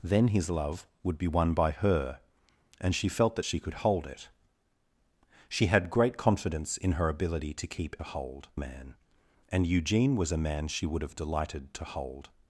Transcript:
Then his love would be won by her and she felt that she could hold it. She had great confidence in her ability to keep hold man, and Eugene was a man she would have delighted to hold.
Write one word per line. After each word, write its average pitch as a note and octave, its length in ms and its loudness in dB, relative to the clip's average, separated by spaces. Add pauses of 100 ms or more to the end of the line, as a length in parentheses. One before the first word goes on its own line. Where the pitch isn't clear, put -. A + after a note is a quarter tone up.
Then G#2 260 4
his F#2+ 200 2
love D2+ 380 -2 (160)
would E2+ 140 -2
be F2 100 0
won E2 260 4
by D#2+ 180 4
her D2+ 480 0 (640)
and F#2 120 2
she - 120 -2
felt A2+ 280 2
that - 100 -2
she - 160 -4
could - 260 -8
hold G2 200 2
it. - 240 -16 (1200)
She - 160 2
had F2+ 240 4
great A#2+ 260 2
confidence D#2+ 640 0
in F#2 160 0
her D#2+ 160 2
ability D#2+ 420 -2
to - 160 -8
keep - 340 -6
hold C2+ 520 -10
man, C2 400 -10 (540)
and F#2 180 2
Eugene G#2 480 4
was E2+ 160 0
a E2 60 0
man D2+ 320 0
she - 160 -4
would D#2 160 -2
have D2+ 160 -8
delighted D2+ 560 -4
to - 100 -10
hold. C2+ 480 -10 (180)